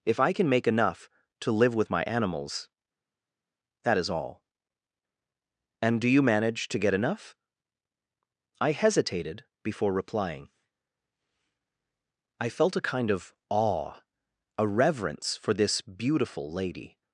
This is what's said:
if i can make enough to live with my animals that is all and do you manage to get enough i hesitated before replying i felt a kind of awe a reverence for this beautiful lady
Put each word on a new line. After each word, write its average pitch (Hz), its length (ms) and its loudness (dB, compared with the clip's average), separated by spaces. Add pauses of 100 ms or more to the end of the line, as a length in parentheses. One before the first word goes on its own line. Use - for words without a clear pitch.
if 113 160 0
i 143 140 2
can 180 160 2
make 127 180 4
enough 110 420 0 (320)
to 123 100 -2
live 117 240 4
with 107 160 0
my 87 120 0
animals 90 680 -4 (1120)
that 110 160 2
is 85 100 -2
all 101 360 -6 (1400)
and 113 180 2
do 120 80 0
you 135 140 4
manage 113 460 2
to 117 100 -4
get 98 160 2
enough 127 400 -4 (1300)
i 143 120 0
hesitated 117 680 0 (220)
before 107 280 0
replying 92 580 -4 (1900)
i 120 100 -4
felt 170 260 0
a 131 280 -2
kind 107 60 0
of 95 240 -2 (140)
awe 95 480 -2 (600)
a 107 120 0
reverence 107 680 0
for - 180 -2
this 98 280 2
beautiful 101 720 -4
lady 87 480 -6 (140)